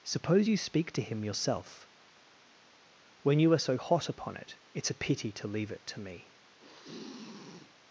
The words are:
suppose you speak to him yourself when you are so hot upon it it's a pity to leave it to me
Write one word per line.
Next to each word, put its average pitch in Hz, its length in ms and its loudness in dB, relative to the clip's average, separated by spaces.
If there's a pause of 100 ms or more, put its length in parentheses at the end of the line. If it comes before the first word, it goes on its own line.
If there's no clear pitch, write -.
suppose 202 460 4
you 220 80 6
speak - 380 0
to 135 80 0
him 107 240 -4
yourself - 640 -2 (1300)
when 147 160 6
you 160 140 8
are 160 60 6
so 135 200 2
hot - 340 0
upon - 280 -8
it - 200 -16 (180)
it's - 160 -4
a - 40 -2
pity 127 380 -2
to - 140 -8
leave 107 240 -4
it - 160 -10
to - 140 -10
me 92 340 -14 (1600)